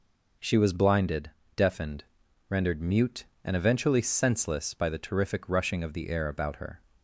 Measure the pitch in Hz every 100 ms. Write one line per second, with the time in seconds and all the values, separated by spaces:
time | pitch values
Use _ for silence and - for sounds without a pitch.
0 | _ _ _ _ - 113 104 87 98 101
1 | 95 76 73 _ _ - 95 - 76 73
2 | - _ _ _ _ 98 90 78 85 104
3 | 123 - - _ - 92 95 123 151 127
4 | - - 131 110 - 76 - - 85 78
5 | - 98 98 101 - 92 - 90 82 80
6 | - 82 78 73 76 73 71 - _ _